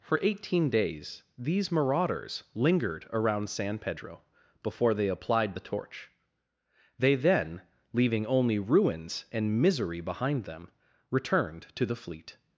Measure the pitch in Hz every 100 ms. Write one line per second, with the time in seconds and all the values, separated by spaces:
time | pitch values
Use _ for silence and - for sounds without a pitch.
0 | - 151 202 202 - 175 151 110 92 78
1 | 78 - _ - 123 190 196 165 135 147
2 | 175 80 52 - - 107 143 180 107 80
3 | - 113 110 104 104 - 101 107 - 82
4 | - 85 _ _ _ _ 107 - 120 104
5 | 101 90 - 113 110 90 - 101 - -
6 | - _ _ _ _ _ _ _ _ -
7 | 131 135 147 175 80 87 - _ _ 117
8 | 123 113 107 131 123 107 98 165 175 82
9 | 82 - - 113 107 110 170 151 90 85
10 | 85 90 131 143 95 80 85 _ _ _
11 | _ 131 - 185 95 82 - - 110 117
12 | - 80 - - _